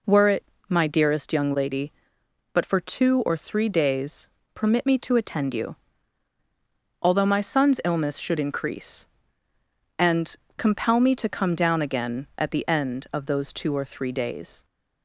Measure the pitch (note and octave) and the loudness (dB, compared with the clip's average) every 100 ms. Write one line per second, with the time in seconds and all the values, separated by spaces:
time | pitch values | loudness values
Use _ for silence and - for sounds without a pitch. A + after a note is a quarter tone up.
0 | - G3+ G#3 G3 _ _ _ F3 D#3 D#3 | 4 6 6 2 _ _ _ 0 2 2
1 | D3+ D3+ - D3+ C#3+ C#3 C3+ C3+ C#3+ _ | 2 2 -2 -2 0 0 -2 -4 -6 _
2 | _ _ _ _ _ F3 - F#3 - - | _ _ _ _ _ -2 0 -2 -2 0
3 | B3+ C4 - E3 - G#3 A3 F3 D3 C3+ | 2 2 0 -4 -4 -2 0 2 2 0
4 | C#3+ - - _ _ - G#3+ A#3 C4 C4 | -4 -10 -20 _ _ -4 0 2 2 0
5 | - A#3+ - D#3 C3+ A#2 G2+ - _ _ | 2 0 0 -4 -2 -2 -6 -10 _ _
6 | _ _ _ _ _ _ _ _ _ _ | _ _ _ _ _ _ _ _ _ _
7 | F#3 F3+ G3+ G3+ G#3 C4+ C#4+ C4 F3 E3+ | 2 4 2 0 2 2 4 2 0 0
8 | D3 - - D#3 C#3+ - D3 - - - | -2 -4 -4 -2 -2 -4 -6 -6 -12 -18
9 | - _ _ _ _ _ _ _ _ - | -20 _ _ _ _ _ _ _ _ 0
10 | F3 E3 E3 - _ - A3 G3+ - A#3 | 2 2 -2 -10 _ -2 -2 0 2 4
11 | B3+ C4 A3 - F#3 E3+ E3+ E3 C#3+ B2+ | 2 2 -4 -2 -2 2 2 2 0 -2
12 | A#2+ A#2+ C#3+ - D#3 D3 - D#3 C3+ B2+ | -2 -6 -10 -6 -4 -2 -2 -2 -2 -6
13 | - D3+ C#3 C#3+ C#3 - D#3 C#3+ C3+ - | -6 -8 -2 -4 -4 -6 -4 -4 -6 -6
14 | B2+ B2+ A#2+ - - - _ _ _ _ | -6 -4 -6 -8 -14 -20 _ _ _ _